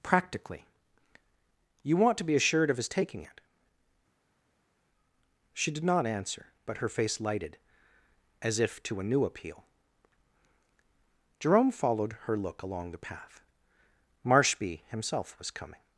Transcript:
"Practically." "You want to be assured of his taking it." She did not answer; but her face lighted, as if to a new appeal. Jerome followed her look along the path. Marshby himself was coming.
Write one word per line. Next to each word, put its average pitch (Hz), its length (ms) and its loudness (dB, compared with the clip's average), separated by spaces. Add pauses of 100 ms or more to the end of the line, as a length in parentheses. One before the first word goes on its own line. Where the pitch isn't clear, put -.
"Practically." - 600 0 (1160)
"You 151 140 2
want 220 200 4
to 208 60 -6
be 156 120 0
assured 160 340 4
of 127 80 2
his 123 100 -4
taking 117 360 -4
it." - 180 -20 (2250)
She - 160 -4
did 151 140 -6
not 175 220 2
answer; 104 420 -6 (180)
but 113 120 -8
her 117 100 -2
face - 320 -2
lighted, 107 380 -4 (840)
as 113 180 0
if - 240 0
to 98 160 -6
a 95 40 -4
new 123 200 2
appeal. - 400 -8 (1800)
Jerome 226 320 6
followed 110 420 0 (100)
her 110 140 0
look 95 240 -6
along 90 300 -8
the 85 60 -12
path. - 440 -14 (840)
Marshby 123 640 4
himself 110 500 -6
was - 120 -10
coming. - 300 -14 (180)